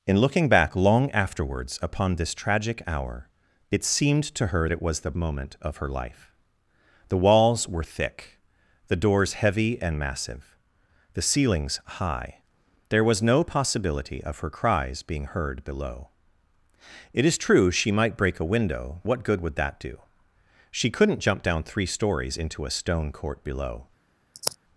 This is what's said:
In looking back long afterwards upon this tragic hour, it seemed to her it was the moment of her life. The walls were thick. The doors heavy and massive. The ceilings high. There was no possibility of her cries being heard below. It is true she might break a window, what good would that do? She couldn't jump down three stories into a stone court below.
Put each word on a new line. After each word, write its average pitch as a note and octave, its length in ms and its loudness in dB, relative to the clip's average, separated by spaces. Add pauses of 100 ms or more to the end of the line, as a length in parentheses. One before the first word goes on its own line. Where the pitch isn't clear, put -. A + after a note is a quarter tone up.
In F#2+ 100 6
looking C#3+ 320 4
back F2+ 260 6
long G#2+ 360 4
afterwards C#2 680 -4
upon F#2 360 -2
this E2 180 -4
tragic G#2+ 540 -2
hour, C2 420 -8 (400)
it G2+ 160 0
seemed D3 380 2 (120)
to A2+ 120 -2
her E2 240 0
it E2 120 -4
was E2 160 -2
the D2+ 140 -6
moment D2 480 -6
of D2+ 160 -8
her C#2+ 100 -6
life. B1+ 460 -10 (760)
The G2 80 0
walls A2 500 6
were E2 180 -4
thick. - 540 -8 (500)
The G2 80 2
doors G2 360 2
heavy A2 480 0
and D#2+ 180 -2
massive. C2+ 560 -8 (600)
The - 80 -4
ceilings F#2 640 0
high. C#2 540 -6 (500)
There A2 140 4
was A2 180 2
no A#2+ 200 6
possibility F2+ 800 -2
of D2 180 -8
her D#2 100 -6
cries C#2+ 520 -2
being D2 220 -6
heard C#2 400 -6
below. C2+ 440 -10 (1040)
It A#2 100 2
is E3 140 4
true A#2 320 6
she - 200 0
might G#2+ 280 2
break F#2 200 2
a - 60 -2
window, E2 600 -2
what A#2 180 -2
good G#2 160 0
would D#2+ 160 -4
that C#2+ 240 -4
do? B1+ 200 -12 (720)
She - 200 0
couldn't G#3 300 2
jump G2+ 220 0
down E2 220 0
three G2 220 -2
stories D2 500 -2
into D#2 300 -6
a C2+ 40 -6
stone D#2+ 440 -2
court - 300 -8
below. C2 420 -6 (920)